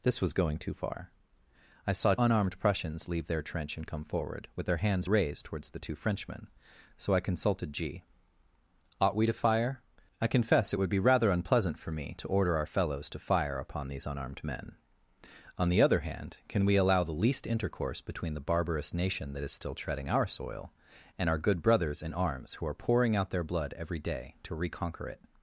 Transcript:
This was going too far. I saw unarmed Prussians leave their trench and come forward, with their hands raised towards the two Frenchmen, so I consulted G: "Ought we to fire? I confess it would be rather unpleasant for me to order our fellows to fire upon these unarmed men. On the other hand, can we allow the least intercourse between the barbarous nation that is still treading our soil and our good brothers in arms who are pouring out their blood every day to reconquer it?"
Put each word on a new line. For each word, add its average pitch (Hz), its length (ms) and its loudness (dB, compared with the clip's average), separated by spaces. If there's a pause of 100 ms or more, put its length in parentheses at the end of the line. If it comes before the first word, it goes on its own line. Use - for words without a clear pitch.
This - 180 2
was 90 120 2
going 78 240 2
too - 160 -6
far. - 380 -6 (720)
I 98 80 2
saw 98 240 4
unarmed 113 420 2
Prussians 85 480 0
leave 85 200 -2
their 80 140 0
trench 76 360 -6
and 78 100 -8
come 76 160 -6
forward, - 520 -6
with 87 100 -4
their 87 120 2
hands 92 320 0
raised 87 400 2
towards 76 240 -8
the - 80 -10
two - 160 -6
Frenchmen, - 520 -6 (500)
so - 160 0
I 92 80 4
consulted 92 520 0
G: 82 300 -6 (960)
"Ought 98 160 2
we 110 120 4
to 113 80 0
fire? 117 480 0 (400)
I 117 40 2
confess 123 460 4
it 98 60 0
would 95 100 2
be 95 100 2
rather 117 300 4
unpleasant 90 480 2
for - 140 -8
me 78 260 -6
to - 120 -12
order 90 280 2
our 76 80 0
fellows 76 460 -2
to 90 80 -10
fire 73 400 0
upon 69 300 -8
these 67 180 -6
unarmed 69 360 -6
men. - 340 -8 (840)
On 87 100 2
the 92 140 6
other 127 160 6
hand, 76 400 -8 (100)
can 98 160 2
we 101 120 6
allow 92 260 6
the 82 100 -2
least 87 320 2
intercourse - 560 -2
between - 320 -6
the 76 80 -4
barbarous 85 540 -2
nation 87 400 -2
that 71 80 -4
is 71 100 -4
still 69 220 -6
treading 69 340 -6
our 120 180 0
soil 55 460 -8 (460)
and 85 100 2
our 80 100 2
good 90 220 2
brothers 85 400 2
in 80 140 -6
arms 73 400 -2
who 82 120 -4
are 73 80 -2
pouring 120 400 2
out 98 140 0
their 90 140 -2
blood 78 340 -2
every 82 220 -6
day 71 360 -6 (100)
to 85 100 -6
reconquer 82 540 -4
it?" - 120 -12 (220)